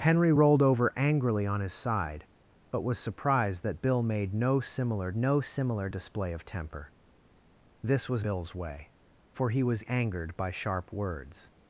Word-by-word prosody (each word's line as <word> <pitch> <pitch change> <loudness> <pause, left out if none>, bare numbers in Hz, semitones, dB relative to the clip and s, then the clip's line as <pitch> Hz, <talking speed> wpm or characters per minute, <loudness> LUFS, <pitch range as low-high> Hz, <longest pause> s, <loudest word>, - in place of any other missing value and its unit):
Henry 165 +1 +6
rolled 150 -1 +7
over 130 -3 +5
angrily 125 -7 +2
on 100 +1 -1
his 95 -2 -4
side, 95 - -3 0.5
but - - -2
was 125 0 -1
surprised 115 -5 0
that - - -4
Bill 130 -2 +2
made 105 -3 -1
no 130 +4 +2
similar 110 -8 -2
no 140 +5 +3
similar 120 -8 -2
display 95 -1 -5
of 80 - -11
temper. 75 -5 -10 0.9
This 130 +2 +1
was 110 -4 -1
Bill's 90 -4 -4
way, 80 -5 -10 0.4
for 130 -2 0
he 130 +4 +1
was 120 -4 0
angered 100 -9 -2
by 95 -1 -2
sharp 90 0 -4
words. 90 - -7
110 Hz, 160 wpm, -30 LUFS, 95-130 Hz, 0.9 s, rolled